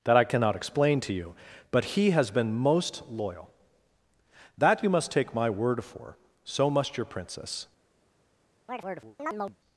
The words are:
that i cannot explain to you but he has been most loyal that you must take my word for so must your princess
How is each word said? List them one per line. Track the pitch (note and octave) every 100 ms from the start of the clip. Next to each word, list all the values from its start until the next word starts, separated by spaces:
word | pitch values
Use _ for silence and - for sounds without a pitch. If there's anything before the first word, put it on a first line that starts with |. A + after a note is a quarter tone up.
that | - A#2+
i |
cannot | A#2+ B2 A2
explain | F#2+ - C#3+ D3 C#3+
to | -
you | F#2+ E2+ - - - _
but | B2
he | - - G3+
has | E3 A#2+
been | B2 A2+
most | A2+ C#3 E3 - - -
loyal | A2 G2+ F2 D#2+ _ _ _ _ _ _ _ _ - - -
that | D3 A3
you | G#3
must | F3 -
take | D3 B2
my | A2+ A#2
word | G2 A#2+ A#2+
for | - - - - _ _
so | - - C#3
must | C#3+ C3 -
your |
princess | A2+ - F2 - - - - _ _ _ _ _ _ _ _ _ - B3 F#3 E3+ A2 G#2 D4+ G#3 G3 G3 _